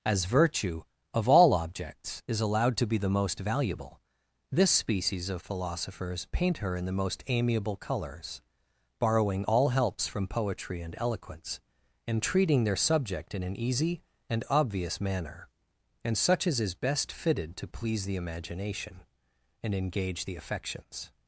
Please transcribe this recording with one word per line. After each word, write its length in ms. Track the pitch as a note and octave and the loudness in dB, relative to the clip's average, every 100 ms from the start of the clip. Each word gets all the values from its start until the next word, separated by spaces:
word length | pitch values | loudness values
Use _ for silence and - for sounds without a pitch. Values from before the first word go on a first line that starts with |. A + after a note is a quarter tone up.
As 220 | A2+ G2+ | 2 2
virtue, 560 | F2 B2+ D#3+ - F#2 E2 - _ _ | 4 4 4 2 -4 -4 -10 _ _
of 160 | A#2 A2 | 0 6
all 240 | D3+ E3+ | 8 8
objects, 680 | F2+ E2 - D#2 - - - - | 6 0 -6 -10 -10 -12 -12 -4
is 140 | G#2+ | -2
allowed 340 | G#2+ G#2+ B2 A#2 | 0 2 2 2
to 100 | A2 | 0
be 100 | A2 | 2
the 120 | G2 | 2
most 300 | G2 G2 - | 2 2 -2
valuable, 600 | F#2+ A2 A#2+ E2 - - _ _ _ _ _ | -2 -2 -2 -4 -8 -16 _ _ _ _ _
this 200 | C3+ F#3+ | 2 4
species 580 | - - G2 - F#2 F2+ | 4 2 0 0 -2 -4
of 140 | F2+ | -6
philosophers 840 | - F#2+ F2+ F2 - - F2+ F2+ - | -4 -4 -4 -4 -8 -6 -6 -6 -2
paint 260 | - F3+ - | 0 0 0
her 180 | G2 | -2
in 100 | F2+ | 0
the 140 | F2+ F#2+ | 0 0
most 240 | F#2+ - - | 0 -4 -2
amiable 480 | A#2+ A#2+ A2+ G#2 | 0 2 2 -2
colours; 680 | G2 - B2 - E2 - - _ _ _ _ _ _ | -6 -4 -4 -4 -8 -12 -14 _ _ _ _ _ _
borrowing 480 | A2 A2+ G#2 F#2+ | 2 4 4 2
all 280 | G2 A2+ C#3+ | 2 4 4
helps 360 | B2+ A2 - - | 2 0 0 -4
from 220 | G#2 F#2+ | -2 -2
poetry 520 | A#2+ G#2 F#2 - F2 | 0 -2 -4 -6 -6
and 140 | E2 - | -6 -4
eloquence, 600 | A#2+ A2 - D#2+ - - _ _ _ _ - | -4 -4 -8 -12 -10 -12 _ _ _ _ -2
and 160 | A2+ | -2
treating 400 | - F#3 F3+ C3+ | 2 2 6 4
their 140 | A2 F#2+ | 4 2
subject 580 | - D#3+ A2 E2+ - | 2 2 0 -6 -4
in 80 | G2 | -4
an 140 | F2+ G2 | -4 -2
easy 480 | A#2+ B2 E3 F3 _ _ _ | -2 0 -2 -4 _ _ _
and 160 | A#2 - | -4 0
obvious 520 | C#3+ C3+ G2 F2 - | 0 2 -2 -4 -2
manner, 480 | G2 F#2+ D#2+ - - _ _ _ _ _ | -2 -2 -4 -10 -18 _ _ _ _ _
and 120 | A#2+ A2+ | -4 0
such 300 | - F3+ - | 2 2 2
as 140 | B2 | 0
is 140 | G#2 | -2
best 360 | F#2 B2+ D3 - | -2 -2 -2 -4
fitted 460 | - E3 C#3 D#2+ - | -2 0 0 -2 -8
to 100 | G2 | -10
please 380 | - A#2 A2 | -4 -2 -2
the 100 | G2 | -2
imagination, 880 | F#2 F2 E2 - F2 G#2 F#2+ - F2+ - _ _ _ _ _ | -2 -2 -6 -8 -6 -4 -6 -8 -12 -20 _ _ _ _ _
and 100 | A2 | -2
engage 520 | G2 F#2 F#2 F#2 F2+ - | 0 0 0 -2 -4 -6
the 100 | F2 | -8
affections. 720 | - G2+ - - - - - _ | -6 -6 -6 -12 -12 -14 -14 _